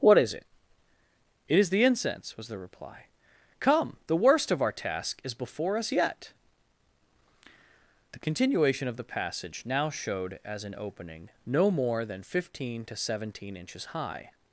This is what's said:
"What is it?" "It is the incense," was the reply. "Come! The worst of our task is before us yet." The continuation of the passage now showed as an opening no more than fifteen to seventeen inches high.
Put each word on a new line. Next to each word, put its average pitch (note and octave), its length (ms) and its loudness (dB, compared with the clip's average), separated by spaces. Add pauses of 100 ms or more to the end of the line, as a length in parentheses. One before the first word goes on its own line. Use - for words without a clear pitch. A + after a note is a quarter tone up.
"What G#3 160 10
is A#2 160 4
it?" - 120 -12 (1000)
"It E3 100 4
is F#3+ 120 6
the G3 140 4
incense," A#3+ 520 0
was A2 120 -12
the A2+ 100 -8
reply. - 480 -14 (540)
"Come! D4+ 380 2 (100)
The D#3+ 80 4
worst B3+ 360 6
of D3 100 2
our A2+ 100 2
task - 520 -6
is B2 120 -8
before F3 420 -4
us A3+ 140 -4
yet." - 400 -2 (1800)
The - 60 -16
continuation D#3 680 2
of A#2 100 -4
the A#2 60 -10
passage F2 640 -6
now C#3 260 0
showed F#2+ 520 -4
as G#2 220 -8
an G2+ 120 -8
opening F2 520 -12 (160)
no D#3 240 2
more A#2+ 360 0
than G2 180 -8
fifteen A#2+ 600 -6
to A2 120 -12
seventeen G#2 580 -6
inches F2+ 320 -14
high. G2+ 440 -8 (220)